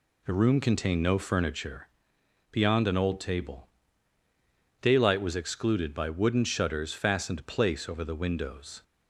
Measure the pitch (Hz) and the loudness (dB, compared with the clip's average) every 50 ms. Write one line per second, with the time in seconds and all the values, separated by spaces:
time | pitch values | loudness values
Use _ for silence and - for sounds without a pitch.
0 | _ _ _ _ _ - 90 92 110 123 135 139 - 123 104 95 - 98 87 85 | _ _ _ _ _ -2 2 4 6 6 4 4 4 2 0 2 2 0 2 2
1 | 82 90 95 95 - - 101 92 85 80 73 - - 73 73 71 - _ _ _ | 2 2 2 0 0 0 0 0 0 0 -4 -6 -10 -10 -12 -14 -18 _ _ _
2 | _ _ _ _ _ _ _ _ _ _ - 113 104 104 110 113 113 101 90 92 | _ _ _ _ _ _ _ _ _ _ 0 2 2 4 4 4 2 2 2 2
3 | 95 95 95 95 - - 92 87 80 73 67 67 - _ _ _ _ _ _ _ | 2 2 0 -2 -4 -4 -4 -4 -4 -6 -14 -16 -18 _ _ _ _ _ _ _
4 | _ _ _ _ _ _ _ _ _ _ _ _ _ _ _ _ - 120 131 131 | _ _ _ _ _ _ _ _ _ _ _ _ _ _ _ _ 2 4 4 6
5 | 120 101 95 98 101 90 82 90 82 - - - - 113 110 98 82 73 73 80 | 4 4 2 2 -2 -4 -4 -4 -6 -6 -8 -2 0 0 0 0 -2 -4 -4 -4
6 | 78 80 80 87 104 117 117 123 117 - - - 95 80 78 76 78 76 - - | -4 -4 -2 0 0 2 2 2 0 0 0 -2 -2 0 0 -4 -6 -6 -6 -2
7 | - 104 98 95 - - 95 78 - - - - 117 95 80 - - - 85 80 | 0 0 0 0 -2 -6 -8 -8 -8 -8 0 0 2 2 0 -2 -8 -10 -8 -6
8 | 85 80 82 78 90 90 87 78 78 65 - 71 - - - - _ _ _ _ | -6 -6 -4 -4 -2 -2 -2 -2 -4 -8 -10 -14 -18 -18 -20 -20 _ _ _ _
9 | _ | _